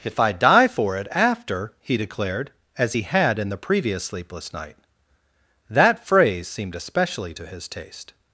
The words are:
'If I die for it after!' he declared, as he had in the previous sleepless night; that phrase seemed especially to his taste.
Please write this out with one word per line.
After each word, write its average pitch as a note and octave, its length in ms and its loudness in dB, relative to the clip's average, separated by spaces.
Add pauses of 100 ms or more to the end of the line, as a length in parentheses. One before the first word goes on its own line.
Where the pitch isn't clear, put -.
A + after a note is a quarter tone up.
'If - 160 -4
I A2 120 4
die D3 360 6
for G2+ 320 0
it G2+ 140 -6
after!' F3 680 -2
he A#2+ 160 -2
declared, G2+ 540 -4 (260)
as A#2+ 160 0
he A2+ 120 -2
had C3 360 2
in G2+ 100 -2
the G2 80 -4
previous A#2+ 480 -2
sleepless F2 480 -10
night; D#2 240 -12 (960)
that E3+ 340 4
phrase A2 440 4
seemed F#2+ 260 -8
especially F#2+ 580 -4
to E2 140 -12
his F2 220 -12
taste. - 440 -16 (220)